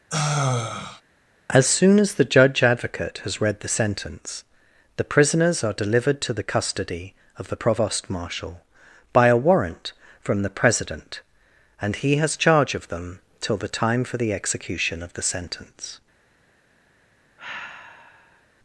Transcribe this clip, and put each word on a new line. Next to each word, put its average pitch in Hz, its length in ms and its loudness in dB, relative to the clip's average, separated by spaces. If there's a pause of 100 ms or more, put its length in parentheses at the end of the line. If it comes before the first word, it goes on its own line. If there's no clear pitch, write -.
(1500)
As 135 140 6
soon 196 320 6
as 202 140 2
the - 100 2
judge 135 400 6
advocate 120 640 -2
has - 160 -6
read 107 180 0
the - 80 -12
sentence, - 800 -6 (500)
the - 80 -2
prisoners 165 640 2
are 107 80 0
delivered 117 480 0
to - 120 -6
the 104 120 -6
custody 95 680 -4 (240)
of - 120 -10
the - 80 -6
provost - 560 -2
marshal, 87 540 -8 (500)
by 120 140 6
a 120 80 6
warrant 135 560 0 (280)
from 101 220 -2
the 98 80 -4
president, - 720 -2 (580)
and 101 160 -2
he 143 200 2
has 151 200 0
charge 151 380 4
of 98 140 -10
them 90 320 -10 (200)
till 107 160 0
the 98 100 -4
time 120 380 0
for 120 140 -6
the 113 120 0
execution - 720 -6
of 82 120 -14
the - 80 -8
sentence. - 760 -10 (2750)